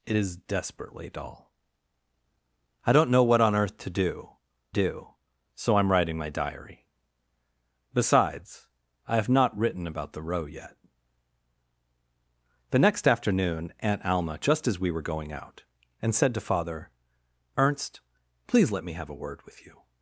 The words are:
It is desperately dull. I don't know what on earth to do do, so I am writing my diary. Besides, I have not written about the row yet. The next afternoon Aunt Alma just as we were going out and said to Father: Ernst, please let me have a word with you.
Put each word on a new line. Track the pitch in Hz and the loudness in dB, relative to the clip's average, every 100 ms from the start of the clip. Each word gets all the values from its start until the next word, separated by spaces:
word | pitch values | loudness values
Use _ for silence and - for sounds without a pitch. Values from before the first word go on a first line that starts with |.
It | - | 0
is | 107 98 87 | 0 0 -6
desperately | - 95 - - - - 80 | -6 -6 -6 -14 -14 -12 -12
dull. | 76 67 - _ _ _ _ _ _ _ _ _ _ _ _ _ _ | -10 -12 -16 _ _ _ _ _ _ _ _ _ _ _ _ _ _
I | - | 4
don't | 135 147 | 4 6
know | 127 | 4
what | 120 117 | 6 6
on | 110 | 6
earth | 104 101 - | 4 0 -4
to | - | -6
do | 90 90 76 - _ _ _ _ | -2 -2 -2 -14 _ _ _ _
do, | 104 92 78 - _ _ _ _ | -2 0 -2 -14 _ _ _ _
so | - - 104 | -6 2 4
I | |
am | 98 | 4
writing | 92 82 80 | 4 2 -2
my | 76 | -6
diary. | 76 73 71 - - _ _ _ _ _ _ _ _ _ _ _ | -4 -6 -8 -18 -20 _ _ _ _ _ _ _ _ _ _ _
Besides, | 123 - 135 87 76 - - _ _ _ _ - | -2 4 4 4 -4 -16 -20 _ _ _ _ -2
I | 113 | -2
have | 107 | 2
not | 131 127 104 | 2 2 0
written | 113 90 85 | -4 -2 -8
about | 78 73 | -8 -8
the | 80 | -10
row | 80 87 73 | -4 -4 -4
yet. | 69 - _ _ _ _ _ _ _ _ _ _ _ _ _ _ _ _ _ _ _ _ | -12 -16 _ _ _ _ _ _ _ _ _ _ _ _ _ _ _ _ _ _ _ _
The | 131 | 2
next | 190 220 139 | 2 4 2
afternoon | 117 - 95 90 80 82 - | 2 0 0 0 -2 -8 -6
Aunt | 107 104 | -4 -2
Alma | 95 92 82 78 | 0 0 -2 -2
just | - 151 127 | 0 0 0
as | 90 | -2
we | 92 | -2
were | 82 | -2
going | 76 78 76 | -4 -6 -6
out | 73 - - _ _ _ _ | -10 -12 -20 _ _ _ _
and | 110 | -4
said | 107 135 | 2 0
to | 110 | 0
Father: | - 92 82 80 76 _ _ _ _ _ _ - | -2 -2 -2 -10 -12 _ _ _ _ _ _ 0
Ernst, | 139 143 - - _ _ _ _ - | 0 0 -10 -14 _ _ _ _ 0
please | 247 147 | 2 4
let | 95 | 0
me | 87 | -6
have | 82 71 | -8 -10
a | |
word | 69 71 71 | -8 -8 -10
with | - - - | -16 -20 -20
you. | - _ _ | -20 _ _